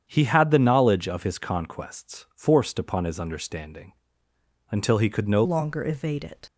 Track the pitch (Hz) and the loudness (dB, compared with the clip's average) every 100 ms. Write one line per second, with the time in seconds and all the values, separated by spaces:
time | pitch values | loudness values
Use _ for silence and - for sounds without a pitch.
0 | _ - 139 160 156 147 123 131 123 95 | _ 0 4 4 4 4 6 6 4 4
1 | 90 87 98 - - 90 80 - - - | 0 -4 -4 -6 -4 -4 -4 -10 -12 -16
2 | - - - _ - 151 - - - 92 | -20 -20 -20 _ 4 4 2 -6 -4 -4
3 | 87 82 82 78 - 85 78 78 - _ | -4 -4 -8 -8 -10 -10 -12 -16 -20 _
4 | _ _ _ _ _ _ _ 104 - 110 | _ _ _ _ _ _ _ -4 0 2
5 | 107 - 104 104 117 165 151 151 156 147 | 2 0 0 2 2 0 -4 -6 -6 -4
6 | 160 147 - - - | -6 -6 -8 -16 -20